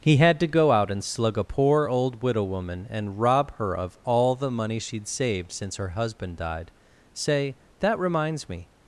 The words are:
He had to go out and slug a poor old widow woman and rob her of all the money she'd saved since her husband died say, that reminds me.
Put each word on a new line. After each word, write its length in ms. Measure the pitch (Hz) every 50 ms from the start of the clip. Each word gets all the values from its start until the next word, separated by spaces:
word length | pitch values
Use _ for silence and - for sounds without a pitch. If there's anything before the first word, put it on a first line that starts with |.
He 160 | - 156 156
had 220 | 131 160 170 165 151
to 80 | 170
go 240 | 156 147 160 156 147
out 180 | 123 107 101 98
and 140 | 101 101 98
slug 340 | - - - 113 113 104
a 60 | 107
poor 480 | 98 - - - 139 139 147 151 151 113
old 340 | 127 123 127 131 123 110
widow 220 | 123 127 117 110 101
woman 420 | 95 95 95 90 90 87 90 98 113
and 300 | 113 107 104 101 95 104
rob 320 | 113 120 127 139 139 - -
her 200 | - 113 98 90
of 200 | 90 92 87 - - _
all 320 | 127 120 120 123 127 127
the 120 | 127 139 135
money 300 | 123 117 110 107 110 113
she'd 300 | - - - 107 104 -
saved 420 | - - 135 120 104 92 90 90
since 240 | - - 104 95 -
her 140 | - 101 92
husband 480 | 85 107 117 113 110 - 95 90 85
died 340 | - 82 82 82 82 82 - _ _ _ _ _ _ _ _
say, 440 | _ - - - 147 143 139 139 135 _ _ _ _ _
that 180 | - 202 226 -
reminds 500 | 185 180 170 160 151 156 160 139 - -
me. 200 | 90 87 85 _ _ _ _